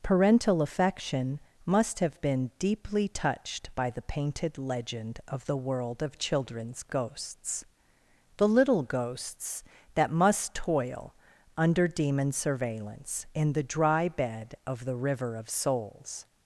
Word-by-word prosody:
Parental 195 -1 +6
affection 145 -5 0 0.3
must 205 +5 +3
have 170 -7 0
been 130 -4 0
deeply 210 +1 0
touched - - -3
by 130 -1 0
the 120 +1 -8
painted 150 +4 -4
legend 120 -3 -5
of 135 -3 -7
the 145 - 0
world 130 -2 -3
of 150 -3 -4
children's 120 -4 -3
ghosts, 130 -6 -4 0.7
the 205 - +6
little 245 - +6
ghosts 125 -1 -4 0.3
that - - +4
must 190 +6 +4
toil, 140 -7 -2 0.4
under 170 +2 +5
demon 140 -4 +1
surveillance, 125 -3 -3
in 155 -1 +2
the 155 0 +1
Dry 155 +4 +3
Bed 115 -4 -4
of 130 -1 -6
the 130 -1 -2
River 125 -2 -2
of 110 0 -10
Souls.... 120 -8 -2
140 Hz, 130 wpm, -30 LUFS, 125-165 Hz, 0.7 s, Parental